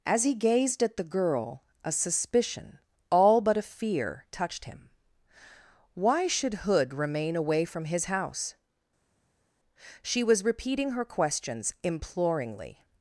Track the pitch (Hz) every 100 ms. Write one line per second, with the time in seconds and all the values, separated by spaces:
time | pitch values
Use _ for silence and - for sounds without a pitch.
0 | - 226 262 233 220 240 262 - 226 -
1 | 165 190 175 135 113 127 _ _ 156 -
2 | 175 - - 240 233 220 - - _ _
3 | _ 175 196 226 220 208 - - 220 170
4 | 101 - _ - 180 - - - - _
5 | _ _ _ - - - - _ _ -
6 | 202 302 359 - 262 202 202 185 131 139
7 | 147 151 156 165 151 156 165 170 156 175
8 | 180 190 170 - - - _ _ _ _
9 | _ _ _ _ _ _ _ _ - -
10 | - 247 226 214 208 220 254 269 277 247
11 | 240 - 151 - - 113 104 - 180 165
12 | - 180 175 165 120 101 65 52 _ _